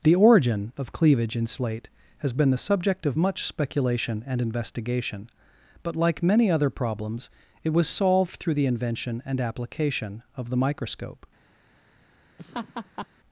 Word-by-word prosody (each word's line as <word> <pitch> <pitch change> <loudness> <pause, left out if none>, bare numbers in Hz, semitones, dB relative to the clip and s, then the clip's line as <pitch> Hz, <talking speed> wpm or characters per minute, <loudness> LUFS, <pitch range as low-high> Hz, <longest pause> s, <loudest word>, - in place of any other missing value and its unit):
The 160 +2 +7
origin 125 - +6
of 135 -4 -6
cleavage 125 -8 +3
in 115 -1 -1
slate 115 -1 -3 0.3
has 140 -4 -2
been 140 +2 +3
the 130 - +3
subject 190 +2 +1
of 145 0 0
much 190 +3 +1
speculation 120 -6 -1
and 130 -2 -3
investigation, 120 -1 -4 0.5
but 170 - -5
like 170 0 0
many 210 +3 +5
other 150 -4 +2
problems 115 -1 -5 0.4
it 160 - +1
was 165 0 +3
solved 185 -2 +3
through 165 -3 -2
the 145 -1 +1
invention 120 -1 -2
and 130 -1 -2
application 120 -2 -4
of 120 -1 -7
the 125 - -2
microscope. 130 -3 -3
130 Hz, 140 wpm, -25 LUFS, 115-160 Hz, 0.5 s, The